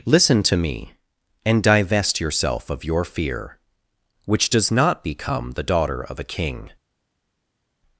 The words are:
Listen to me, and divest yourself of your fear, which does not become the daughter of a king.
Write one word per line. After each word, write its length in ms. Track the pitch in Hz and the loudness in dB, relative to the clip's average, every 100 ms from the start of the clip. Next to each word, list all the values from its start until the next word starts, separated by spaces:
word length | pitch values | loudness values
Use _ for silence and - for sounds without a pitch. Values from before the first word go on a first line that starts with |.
Listen 360 | - 160 - 117 | 4 4 6 4
to 160 | 98 90 | 4 2
me, 360 | 82 57 - _ _ _ _ _ | 0 -4 -12 _ _ _ _ _
and 160 | 110 113 | 0 2
divest 580 | 104 107 92 107 101 - | 4 4 4 0 0 -2
yourself 520 | 80 - 73 58 - | -2 -2 -2 -4 -6
of 120 | 69 | -6
your 220 | 76 82 | -2 -2
fear, 540 | 87 - 76 60 - - _ _ _ _ _ _ | -2 -4 -4 -4 -10 -18 _ _ _ _ _ _
which 240 | - 107 - | -2 0 2
does 240 | 117 98 | 2 2
not 320 | 113 160 - | 2 2 0
become 480 | 80 71 - 65 60 | -6 -6 -6 -6 -4
the 100 | 64 | -6
daughter 400 | 76 87 76 64 | 0 0 0 -4
of 160 | 62 71 | -8 -10
a 60 | |
king. 460 | 71 - 90 123 107 - _ _ _ _ _ _ _ _ _ _ _ | -8 -4 -4 -6 -14 -20 _ _ _ _ _ _ _ _ _ _ _